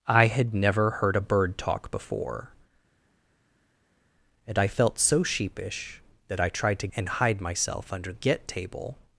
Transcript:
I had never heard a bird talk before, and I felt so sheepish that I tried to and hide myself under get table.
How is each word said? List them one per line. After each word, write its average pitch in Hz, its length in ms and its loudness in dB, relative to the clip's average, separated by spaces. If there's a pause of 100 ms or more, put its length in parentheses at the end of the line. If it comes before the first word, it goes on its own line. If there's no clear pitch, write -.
I 113 200 6
had 117 260 0
never 101 380 4
heard 98 240 0
a 101 60 2
bird 95 360 0
talk - 340 -4
before, - 640 -8 (1900)
and 107 120 0
I 98 80 4
felt - 320 2
so 160 240 4
sheepish - 800 -6 (260)
that 95 120 -6
I 87 100 2
tried 104 320 0
to 104 140 -4
and 101 140 -4
hide 110 320 0
myself - 500 -4
under 92 220 -8
get - 360 -2
table. - 540 -10 (200)